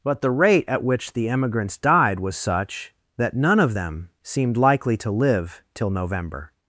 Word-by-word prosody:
But 145 0 -2
the 130 - +1
rate 180 +6 +5
at 130 -1 -2
which 125 -1 -2
the 115 -2 -3
emigrants 115 -6 -2
died 95 +1 +4
was 95 0 -5
such - - -4 0.2
that 120 -1 -2
none 155 +12 +4
of 135 - +2
them 85 -3 -7
seemed 125 -4 -2
likely 130 -3 +3
to 105 0 -6
live 105 -7 -1
till 100 - -4
November. 90 -3 -6
115 Hz, 180 wpm, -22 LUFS, 95-130 Hz, 0.2 s, rate